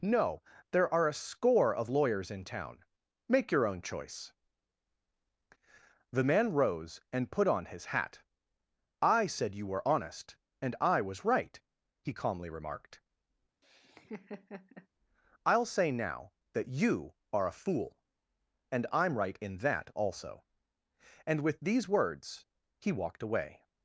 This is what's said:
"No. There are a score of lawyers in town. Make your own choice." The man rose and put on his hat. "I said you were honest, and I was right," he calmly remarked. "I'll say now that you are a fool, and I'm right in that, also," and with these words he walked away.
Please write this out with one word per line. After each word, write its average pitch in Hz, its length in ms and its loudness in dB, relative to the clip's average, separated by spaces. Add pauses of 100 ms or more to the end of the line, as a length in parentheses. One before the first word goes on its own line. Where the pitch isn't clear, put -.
"No. 175 380 2 (300)
There 180 200 4
are 165 160 4
a 147 60 0
score 185 640 4
of 113 160 -2
lawyers 120 420 2
in 95 140 -8
town. 71 400 -10 (420)
Make 254 240 2
your 135 160 4
own 95 140 -2
choice." - 500 -10 (1800)
The 127 120 2
man 185 300 4
rose 92 480 0 (100)
and 127 220 -4
put 196 160 2
on 95 160 0
his - 220 -12
hat. - 340 -4 (800)
"I 208 240 4
said 101 300 -4
you 101 100 -6
were 95 220 -2
honest, 107 480 -2 (240)
and 131 180 -4
I 160 220 2
was 95 240 -6
right," 202 360 -2 (400)
he 135 120 -6
calmly 87 360 -4
remarked. 78 520 -10 (2500)
"I'll 220 240 4
say 165 220 2
now 98 400 -4 (220)
that 110 140 0
you 135 460 0 (180)
are 98 140 2
a 85 120 -4
fool, - 440 -2 (680)
and 123 200 0
I'm 165 240 2
right 98 240 -2
in 98 180 -6
that, 110 360 -2
also," 92 500 -6 (840)
and 156 140 0
with 151 180 0
these 202 280 0
words 101 600 -2 (340)
he 208 100 0
walked 90 300 -4
away. 104 420 -4 (200)